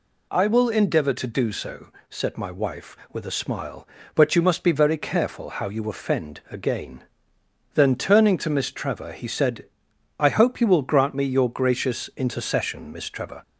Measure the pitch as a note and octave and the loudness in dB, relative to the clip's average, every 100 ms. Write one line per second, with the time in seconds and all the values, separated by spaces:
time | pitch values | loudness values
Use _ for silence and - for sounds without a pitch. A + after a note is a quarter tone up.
0 | _ _ _ E3+ G#3 A#3 B3 A3 G3 D#3 | _ _ _ 0 4 4 2 2 4 2
1 | C#3 B2+ B2 C3+ A2+ G2+ - - - - | 2 -2 -2 0 -2 -4 -10 -12 -18 -20
2 | _ - A#2 - F#2 F#2 G#2 D2+ - - | _ -4 -4 -4 -8 -4 -6 -6 -16 -20
3 | - A2+ F#2+ - - G#2 D#2 C#2+ - - | -12 -10 -8 -8 -4 -6 -6 -12 -18 -20
4 | - - D3+ F3 E3+ E3+ F3+ D3 D3+ D#3 | -4 4 4 6 2 2 0 2 2 2
5 | - F3+ G#2+ - D2+ - G#2 G#2+ G#2+ - | -2 -2 -2 -6 -10 -6 -6 -4 -4 -6
6 | - C#3 D2+ D2+ _ G2+ C3 A2+ C#2 B1+ | -2 -2 -4 -14 _ -6 -4 -4 -6 -14
7 | - _ _ _ _ _ _ - C#3 B2+ | -20 _ _ _ _ _ _ 4 4 4
8 | - G#3 G#3+ F#3 D#3+ C#3+ - - C#3+ A#2 | 4 6 6 2 0 -2 -4 -6 -6 -6
9 | E2 - A#2 - C3+ A#2+ - _ _ _ | -8 -10 -10 -2 -2 -2 -18 _ _ _
10 | _ - D3 - B3 - A3+ F3 B2+ D3 | _ 0 0 4 2 4 4 4 4 2
11 | C#3 C#3 C#3 C3 B2+ A#2+ B2+ B2 C3 A#2 | 2 -2 0 2 2 2 0 0 -2 -4
12 | - - B2+ - - B2+ - - D2+ E2 | -10 -4 -4 -4 -2 -2 -2 -8 -12 -10
13 | - - E2+ C#2+ _ | -10 -8 -10 -10 _